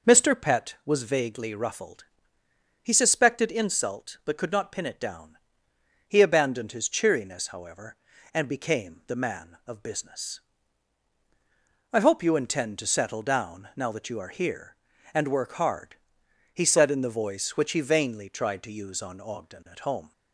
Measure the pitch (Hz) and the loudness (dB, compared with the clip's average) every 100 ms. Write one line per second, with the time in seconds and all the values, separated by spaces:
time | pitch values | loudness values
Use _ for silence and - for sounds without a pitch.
0 | - 240 302 254 151 120 - - - 147 | 8 8 8 0 2 0 -2 -12 -2 -2
1 | 113 135 117 107 113 104 113 - 85 87 | 0 -2 -2 -6 -8 -4 -6 -6 -16 -16
2 | - _ _ _ _ _ _ _ - 226 | -20 _ _ _ _ _ _ _ 0 2
3 | 247 - 240 240 226 220 214 - 107 98 | 4 6 4 6 -2 0 -2 -2 -4 -8
4 | - - - 151 170 202 185 - 156 - | -14 -10 -6 -4 -2 -2 -2 -6 -6 -6
5 | 113 82 78 _ _ _ _ _ _ _ | -8 -8 -20 _ _ _ _ _ _ _
6 | _ 202 190 160 139 123 107 117 - - | _ 6 8 6 4 -2 -8 -8 -6 0
7 | 220 147 95 90 - 92 87 82 110 - | 2 2 -4 -10 -10 -10 -14 -16 -18 -20
8 | _ - - 160 135 139 - 143 90 82 | _ -20 -6 -4 -4 -6 -2 -2 -2 -18
9 | - 123 123 92 82 87 - 110 117 101 | -8 -4 -4 -4 -12 -20 -16 -12 -8 -10
10 | - - - - _ _ _ _ _ _ | -10 -12 -12 -12 _ _ _ _ _ _
11 | _ _ _ _ _ _ _ _ _ 226 | _ _ _ _ _ _ _ _ _ 4
12 | 240 330 170 156 123 147 113 101 107 - | 6 4 2 2 0 -2 -4 -6 -2 -2
13 | 117 110 110 135 92 87 107 - 123 107 | -2 -4 0 -2 -2 -12 -16 -6 -4 -4
14 | - 113 90 - 175 78 - _ _ _ | -8 -8 -8 -6 -6 -6 -14 _ _ _
15 | - 156 143 135 120 - 160 92 - - | -4 -2 0 0 -2 0 -2 -2 -12 -20
16 | _ _ _ _ _ - 170 170 143 139 | _ _ _ _ _ -2 2 6 6 4
17 | 127 113 104 98 - - 147 165 131 156 | -2 -2 -4 -4 -6 -2 -2 -2 2 2
18 | 135 107 98 - 113 98 117 107 98 92 | 2 -6 -14 -4 -4 -4 -10 -10 -8 -8
19 | 98 95 101 104 87 - - - 147 120 | -10 -12 -10 -10 -10 -20 -20 -6 -4 -4
20 | - _ _ | -8 _ _